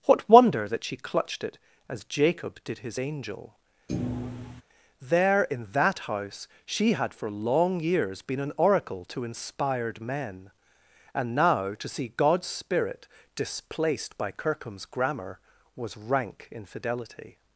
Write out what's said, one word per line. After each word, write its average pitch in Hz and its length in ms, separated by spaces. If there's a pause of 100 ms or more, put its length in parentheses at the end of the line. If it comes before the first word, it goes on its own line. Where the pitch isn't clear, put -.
What - 220
wonder 196 400
that 110 160
she - 140
clutched - 460
it - 160 (300)
as 110 140
Jacob 143 600
did - 160
his 113 200
angel? 131 580 (1500)
There 185 440
in 120 260
that 151 280
house 101 480 (180)
she 214 280
had 127 200
for - 160
long 135 500
years 151 420
been 135 180
an 143 180
oracle 160 520
to 131 140
inspired 117 760
men, 110 480 (640)
and 120 220
now 123 420
to - 100
see 123 300
God's 151 300
Spirit - 600 (280)
displaced - 800
by 101 140
Kirkham's 120 540
grammar 123 540 (360)
was 113 220
rank 113 540
infidelity. 117 920 (140)